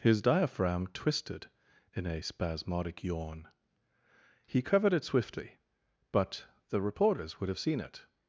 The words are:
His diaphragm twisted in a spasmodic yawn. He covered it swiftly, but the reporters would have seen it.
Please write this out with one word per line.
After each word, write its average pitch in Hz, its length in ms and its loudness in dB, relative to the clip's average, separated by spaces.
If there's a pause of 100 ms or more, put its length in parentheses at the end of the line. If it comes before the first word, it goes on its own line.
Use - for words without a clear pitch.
His 110 200 6
diaphragm 92 640 2
twisted - 640 -4 (400)
in 90 140 -6
a 80 160 -4
spasmodic 85 840 -4
yawn. 80 460 -6 (960)
He 127 140 2
covered 196 320 4
it 156 100 0
swiftly, - 540 -2 (520)
but - 360 0 (240)
the 104 100 0
reporters 101 580 0
would 95 120 -2
have 92 100 -4
seen 151 220 -2
it. - 240 -14 (240)